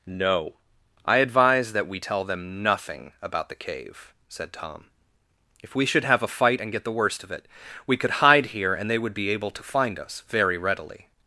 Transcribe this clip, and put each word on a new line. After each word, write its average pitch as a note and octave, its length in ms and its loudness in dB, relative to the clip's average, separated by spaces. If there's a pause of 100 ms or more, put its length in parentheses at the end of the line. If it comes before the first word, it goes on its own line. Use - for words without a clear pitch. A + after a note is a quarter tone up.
"No, F#2 500 0 (500)
I A#2 120 4
advise B2+ 560 4
that G2+ 140 0
we F#2+ 120 -8
tell G2 260 -4
them F#2 400 -6
nothing E2 480 -2 (100)
about E2 280 -6
the - 60 -12
cave," - 580 -12 (140)
said D#2+ 240 -12
Tom. D#2+ 340 -14 (760)
"If - 140 -12
we C3+ 100 2
should C3+ 180 2
have B2+ 180 4
a A2 60 -2
fight B2 340 2
and G#2+ 120 -8
get G#2+ 120 -6
the A#2 80 -4
worst A2 320 0
of F#2+ 80 -12
it, - 140 -12 (400)
we B2+ 100 2
could - 260 -2
hide D3 240 8
here G2 280 -2
and G#2 160 -6
they A#2 80 0
would A2+ 160 -4
be G2+ 160 -4
able G#2 200 -2
to - 120 -14
find A#2+ 360 -2
us - 300 -14
very F#2+ 300 2
readily." F2+ 500 -6 (200)